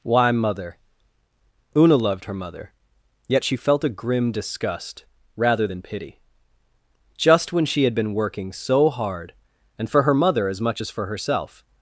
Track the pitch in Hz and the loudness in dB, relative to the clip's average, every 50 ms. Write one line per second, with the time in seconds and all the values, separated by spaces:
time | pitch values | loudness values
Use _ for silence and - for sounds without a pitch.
0 | _ 120 117 123 123 123 120 117 113 107 101 101 90 85 - _ _ _ _ _ | _ 2 2 4 4 4 2 2 0 -2 -2 -4 -8 -12 -14 _ _ _ _ _
1 | _ _ _ _ _ _ _ _ _ _ _ _ _ _ _ 151 160 165 156 127 | _ _ _ _ _ _ _ _ _ _ _ _ _ _ _ 4 6 6 6 4
2 | 110 104 95 90 - - 98 95 92 87 85 82 80 - _ _ _ _ _ _ | 2 -2 -4 -4 -8 -10 -8 -8 -8 -10 -12 -14 -16 -16 _ _ _ _ _ _
3 | _ _ _ _ _ - 123 127 - - 131 120 - 143 143 143 - 143 107 - | _ _ _ _ _ -2 -2 0 0 0 -4 -2 2 0 2 2 0 -4 -4 -4
4 | - 117 123 123 123 120 104 107 101 - - - - 101 87 - - - - - | -4 -2 0 0 0 0 -2 -4 -6 -8 -8 -6 -4 -4 -4 -6 -10 -16 -16 -18
5 | _ _ _ _ _ _ _ 107 117 120 117 110 110 98 92 90 - - 110 101 | _ _ _ _ _ _ _ 0 2 2 2 2 0 -2 -4 -8 -10 -10 -10 -10
6 | 76 71 - _ _ _ _ _ _ _ _ _ _ _ _ _ _ _ _ _ | -10 -12 -16 _ _ _ _ _ _ _ _ _ _ _ _ _ _ _ _ _
7 | _ _ _ - - 156 160 170 - - 175 175 160 135 - 147 135 123 113 113 | _ _ _ 0 4 6 6 6 4 -2 0 0 0 0 0 2 2 2 2 0
8 | 107 107 101 107 107 104 - 104 95 95 - - - - 131 139 151 156 127 123 | -2 0 0 -2 -2 -2 -4 -6 -10 -10 -10 -10 -2 0 2 4 4 2 2 -2
9 | 113 101 92 87 85 - _ _ _ _ _ _ _ _ _ - 113 - - 147 | -6 -4 -6 -8 -12 -14 _ _ _ _ _ _ _ _ _ -8 -6 2 2 4
10 | 135 147 139 135 165 190 156 120 98 95 98 98 113 117 110 - 110 - - - | 4 4 2 4 2 2 2 2 -2 -2 -4 -2 -4 -4 -4 -4 -8 -8 -6 -8
11 | 101 92 107 98 - - 135 101 76 - _ - _ _ _ _ | -6 -6 -6 -8 -4 -4 -4 -4 -4 -8 _ -20 _ _ _ _